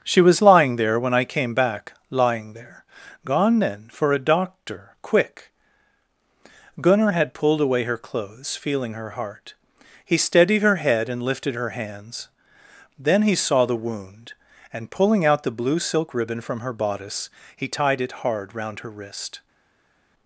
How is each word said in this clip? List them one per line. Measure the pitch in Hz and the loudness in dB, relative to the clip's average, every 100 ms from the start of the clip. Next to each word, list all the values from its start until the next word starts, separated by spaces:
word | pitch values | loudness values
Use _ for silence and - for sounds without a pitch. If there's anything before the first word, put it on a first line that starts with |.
She | - 190 | 2 6
was | 175 175 | 6 8
lying | 208 180 139 117 | 8 8 6 0
there | 110 117 | 0 0
when | 127 | 2
I | 123 | 0
came | 127 156 123 | 0 -4 -2
back, | 117 127 104 - - _ | 0 0 -2 -12 -20 _
lying | 131 123 117 107 | 0 0 0 -8
there.." | 110 120 - _ - - - | -18 -20 -20 _ -20 -20 -18
Gone | - 143 208 233 | -4 0 2 2
then | 151 101 110 | 0 -4 -14
for | - 147 | -4 0
a | 143 | 0
doctor, | 131 151 185 _ - 101 98 _ | 2 0 0 _ -14 -14 -14 _
quick!" | - 208 - - - _ _ _ _ _ _ _ _ _ - - - - | 0 0 0 -8 -20 _ _ _ _ _ _ _ _ _ -20 -20 -20 -2
Gunnar | 156 202 214 | 2 4 2
had | 170 151 | 0 -2
pulled | - 151 156 | 0 0 2
away | 143 127 | 2 0
her | 120 117 | -2 -6
clothes, | - 123 101 110 143 | -6 -8 -8 -12 -12
feeling | - 151 139 120 | -8 -4 -4 -6
her | 110 110 | -8 -10
heart; | 120 107 104 - - _ _ - - | -8 -10 -10 -20 -20 _ _ -20 -20
he | _ 165 | _ -2
steadied | - 175 175 214 | 4 4 6 4
her | 208 185 | 2 2
head | 147 113 113 | 2 0 0
and | 123 | -4
lifted | 123 131 143 | -4 -4 -6
her | 123 120 | -4 -6
hands. | 123 107 101 104 - - _ _ _ - - _ - | -6 -8 -10 -14 -16 -18 _ _ _ -20 -20 _ -4
Then | 135 196 | 0 2
he | 214 | 2
saw | 190 - 135 123 | 0 2 2 2
the | |
wound, | 117 117 107 95 104 117 - _ _ - | 0 -4 -8 -12 -18 -20 -20 _ _ -14
and, | 120 113 | -12 -12
pulling | - 196 220 | 0 2 4
out | 151 147 | 4 2
the | 135 | 0
blue | 113 123 165 | -2 -2 -2
silk | - 160 160 | 0 -2 -2
ribbon | 120 113 117 | -4 -4 -6
from | - 120 | -6 -8
her | 123 | -8
bodice, | 110 107 101 98 - - _ - | -4 -4 -4 -8 -12 -12 _ -20
he | _ 131 | _ -10
tied | - 143 131 | -2 0 0
it | 127 - | -4 -4
hard | 131 107 98 | -4 -4 -6
round | 110 110 101 | -8 -8 -10
her | 117 | -14
wrist. | 104 98 - - - _ _ _ _ _ _ _ _ | -14 -14 -14 -14 -16 _ _ _ _ _ _ _ _